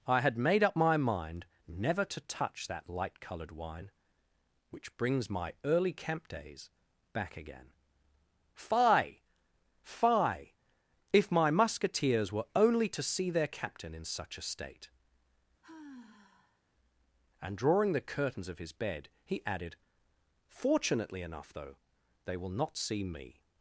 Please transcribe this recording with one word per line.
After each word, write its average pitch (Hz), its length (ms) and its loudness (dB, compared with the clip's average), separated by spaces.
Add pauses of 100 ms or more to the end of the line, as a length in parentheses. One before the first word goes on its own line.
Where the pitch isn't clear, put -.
I 127 140 4
had 123 160 2
made 175 260 4
up 196 140 2
my 160 220 6
mind 85 480 -2 (220)
never 135 380 0
to - 160 -8
touch - 460 -6
that 85 220 -8
light 90 320 -6
colored 80 300 -10
wine, 82 400 -12 (800)
which - 260 -16
brings 123 320 -2
my 87 240 -4 (120)
early 170 280 2
camp - 360 -8
days 71 420 -14 (420)
back 101 240 -6
again. 67 360 -16 (800)
Fie! 208 680 4 (600)
fie! 180 720 2 (580)
if 202 200 6
my 165 180 6
musketeers 147 840 2
were 104 140 -2 (100)
only 226 340 6
to - 120 -6
see 180 300 -2
their 160 160 2
captain - 480 -8
in 82 100 -10
such - 320 -10
a - 60 -12
state." - 480 -10 (2500)
And 95 160 -8
drawing 180 360 4
the 135 80 0
curtains 113 480 -4
of 87 100 -10
his 82 120 -8
bed, 87 380 -6 (160)
he - 200 -6
added, 87 320 -6 (680)
"Fortunately 123 760 0
enough, 82 300 -12
though, 69 240 -12 (480)
they 92 120 -6
will 90 120 -6
not 113 280 -4
see 104 280 -4
me." 69 380 -10 (180)